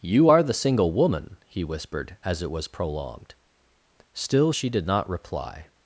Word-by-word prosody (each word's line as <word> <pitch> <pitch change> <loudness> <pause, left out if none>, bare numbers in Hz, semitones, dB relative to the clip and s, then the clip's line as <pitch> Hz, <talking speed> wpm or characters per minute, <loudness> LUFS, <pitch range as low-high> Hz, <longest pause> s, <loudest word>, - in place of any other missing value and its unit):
You 120 - +6
are 160 +2 +9
the 120 -8 -1
single 120 -11 +2
woman," - - +1
he - - -7
whispered, 80 -1 -8
as 90 -2 -3
it 85 - -5
was 80 0 -6
prolonged. 75 -6 -8 0.8
Still 150 +4 +2
she 130 -4 -1
did 105 -8 -2
not 100 +1 0
reply. 90 -1 -9
95 Hz, 165 wpm, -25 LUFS, 80-130 Hz, 0.8 s, are